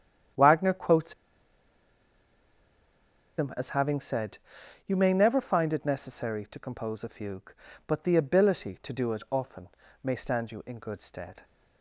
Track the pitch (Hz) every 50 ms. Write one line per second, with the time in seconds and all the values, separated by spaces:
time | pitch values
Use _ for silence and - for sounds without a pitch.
0 | _ _ _ _ _ _ _ - 135 143 160 165 185 190 185 - - - 170 160
1 | - - - _ _ _ _ _ _ _ _ _ _ _ _ _ _ _ _ _
2 | _ _ _ _ _ _ _ _ _ _ _ _ _ _ _ _ _ _ _ _
3 | _ _ _ _ _ _ _ - 147 135 - - 131 - - 143 139 143 147 139
4 | - - 135 117 110 101 - - _ - - - - - - _ _ - 190 185
5 | 190 185 185 190 202 233 233 269 - - 202 170 165 156 156 143 - 147 139 -
6 | - - - - 135 117 110 107 101 - - - - 131 120 - 117 110 110 107
7 | - 113 - - 107 101 95 95 _ - - _ - - - - _ - 156 151
8 | - 180 175 165 147 131 - 185 208 202 175 - - 101 92 - - - 127 120
9 | 127 117 110 104 - _ 135 135 123 - - 92 90 - _ _ - - - _
10 | - 131 127 - - - 131 117 117 110 113 104 - - 123 113 - 113 104 -
11 | - - - 92 87 87 - - - _ _ _ _ _ _ _